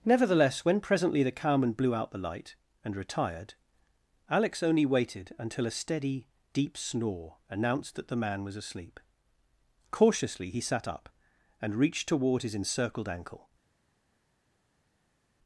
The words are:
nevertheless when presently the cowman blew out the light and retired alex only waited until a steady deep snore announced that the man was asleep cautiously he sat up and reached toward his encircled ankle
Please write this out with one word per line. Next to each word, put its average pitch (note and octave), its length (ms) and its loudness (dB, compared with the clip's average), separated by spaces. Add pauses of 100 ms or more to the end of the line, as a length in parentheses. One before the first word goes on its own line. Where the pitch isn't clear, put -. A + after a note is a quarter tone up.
nevertheless F#3 600 4
when F#3 140 4
presently F3 420 2
the B2+ 100 4
cowman C3+ 420 2
blew B2+ 200 2
out A2+ 180 -4
the G#2+ 60 -10
light F2+ 380 -8 (280)
and G#2+ 120 -4
retired F#2+ 580 -4 (760)
alex F#3+ 340 0
only D#3+ 220 4
waited B2 520 0
until A2+ 300 -4
a A2+ 40 -2
steady C3+ 560 -4 (260)
deep C#3+ 220 -2
snore F#2+ 640 -4 (120)
announced A#2+ 460 -2
that - 120 -8
the B2+ 80 -6
man G2+ 280 -2
was G2 120 -8
asleep G2 440 -12 (920)
cautiously B2+ 580 2
he A#2 120 -4
sat A#2 280 -4
up - 220 -10 (500)
and G#2+ 160 -4
reached C#3+ 320 0
toward C3 360 2
his G#2+ 100 -4
encircled G#2+ 560 -4
ankle - 400 -10 (2000)